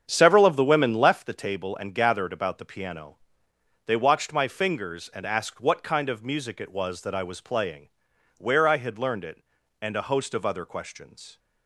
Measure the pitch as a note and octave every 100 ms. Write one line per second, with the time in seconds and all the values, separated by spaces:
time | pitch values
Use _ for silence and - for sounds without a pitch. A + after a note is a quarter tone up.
0 | - - E3 G#3 G3 C#3 C3+ D#3 C3 A2
1 | C#3+ - - G#2+ G#2 G2 F#2+ G2+ G2+ F#2+
2 | A#2 G#2 F2+ F2 F#2+ F2+ F2+ - F#2 E2
3 | D2+ _ _ _ _ _ _ _ - A2+
4 | C3 D3+ - D3+ C3 - F#3+ D3+ F#2+ E2+
5 | - G2 G2 A2 - - C3+ E3+ - D3+
6 | C#3 A2 A#2+ D3 A#2+ G2+ G#2 G2 F#2 F2+
7 | G2+ F#2+ F#2 F2+ - A#2+ F#2+ D2 D2 _
8 | _ _ _ _ G#2+ C#3 D#3 D3+ B2 G#2
9 | B2+ A2 E2 - _ _ _ _ G#2+ G2+
10 | A2 C#3 - A2+ G2+ F#2 E2 F#2 E2 -
11 | - - - - _ _